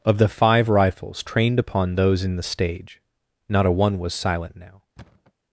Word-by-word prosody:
Of 110 -1 +2
the 110 -1 +5
five 115 +2 +3
rifles 100 -4 0
trained 120 +2 0
upon 95 -6 -2
those 95 -1 +2
in 95 -1 -4
the 85 - -6
stage 90 +1 -6 0.5
not 100 -1 +2
a - - +3
one 100 +2 +1
was 85 0 -6
silent 85 -1 -4
now. 95 +2 -23
95 Hz, 175 wpm, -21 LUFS, 90-105 Hz, 0.5 s, the